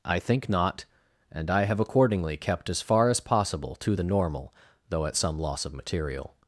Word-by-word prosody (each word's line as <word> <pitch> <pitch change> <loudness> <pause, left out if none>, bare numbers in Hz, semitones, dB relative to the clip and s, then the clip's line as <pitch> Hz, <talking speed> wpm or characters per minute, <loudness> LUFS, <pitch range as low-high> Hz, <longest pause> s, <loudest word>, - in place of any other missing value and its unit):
I 85 0 0
think 120 +5 0
not; 95 -2 0 0.5
and 80 +1 -7
I 100 +2 +4
have 110 +1 0
accordingly 105 - +3
kept - - -3
as - - -1
far 115 +2 +5
as 120 -1 +3
possible 105 -5 -1
to 105 - -1
the 95 -2 -1
normal, 85 -7 -1 0.4
though 80 -2 -1
at 75 - -3
some 80 -4 +1
loss 75 -3 -3
of - - -9
material. 75 -4 -6
95 Hz, 195 wpm, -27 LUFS, 80-110 Hz, 0.5 s, far